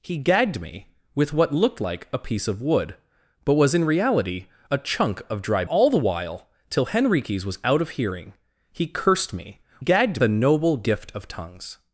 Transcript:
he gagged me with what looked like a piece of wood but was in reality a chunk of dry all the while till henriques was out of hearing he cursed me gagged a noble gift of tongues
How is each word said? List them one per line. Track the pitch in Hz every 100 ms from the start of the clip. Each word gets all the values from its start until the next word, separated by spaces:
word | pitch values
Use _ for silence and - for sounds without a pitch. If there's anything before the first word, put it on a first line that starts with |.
he | - 170
gagged | 135 190 247 117
me | 82 95 - _ _
with | - 147
what | 151 165
looked | 143 233 -
like | 95 87 -
a | 123
piece | - 107 -
of | 98
wood | 135 143 82 - _ _ _ _
but | -
was | 147 143
in | 170
reality | 160 160 247 190 92 92 - _ _
a | 139
chunk | - - 160 95 -
of | 107
dry | 98 101 90
all | 175 269
the | 233
while | 107 85 87 87 _ _ _
till | - 127
henriques | 220 262 170 113 98 95
was | 90
out | 117 151
of | 165
hearing | - 110 90 95 - _ _ _
he | - 170
cursed | - - 185 -
me | 90 - - _ _
gagged | 139 185 240 151
a | 113
noble | 107 135 151 165 139
gift | 104 104 -
of | 101 -
tongues | - 85 90 - - _